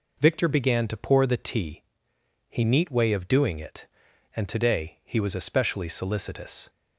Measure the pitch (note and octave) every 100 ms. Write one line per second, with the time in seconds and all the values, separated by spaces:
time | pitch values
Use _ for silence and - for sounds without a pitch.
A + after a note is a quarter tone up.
0 | _ _ D3+ - E3 C#3 B2+ A#2+ A2+ -
1 | - C3+ C3+ B2 - A#2 E2 D2+ _ _
2 | _ _ _ _ _ - A2+ C3 F3+ A#2+
3 | A#2 G2+ F2+ C3 B2+ D#2+ D#2 - - _
4 | _ _ _ - G2+ G#2+ A#2+ F#2+ D#2+ _
5 | _ A#2 G2+ F#2 - C3+ A#2+ G#2 F2 -
6 | F#2+ G#2 - F2+ F2 - - _ _